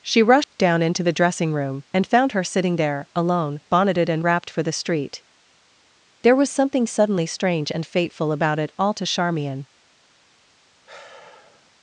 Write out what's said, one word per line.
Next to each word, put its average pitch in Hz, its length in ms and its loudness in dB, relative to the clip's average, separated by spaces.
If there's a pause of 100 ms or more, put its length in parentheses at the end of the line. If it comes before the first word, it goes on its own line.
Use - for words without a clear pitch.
She - 220 2
rushed 247 340 4
down 170 240 2
into 170 220 0
the 170 100 2
dressing 175 400 0
room, 139 400 -6
and 202 140 0
found 262 240 2
her 196 120 -2
sitting 175 340 -2
there 147 380 -2
alone, 170 540 -2
bonneted 175 400 2
and 160 160 -2
wrapped 175 280 0
for 165 100 -4
the 156 120 -4
street. - 500 -6 (1000)
There 240 140 6
was 269 160 2
something 269 340 0
suddenly 208 400 0
strange 165 460 -2
and 160 180 -4
fateful 165 460 -2
about 151 260 0
it 151 180 -4
all 196 180 0
to 180 120 -8
Charmian. 147 600 -4 (2250)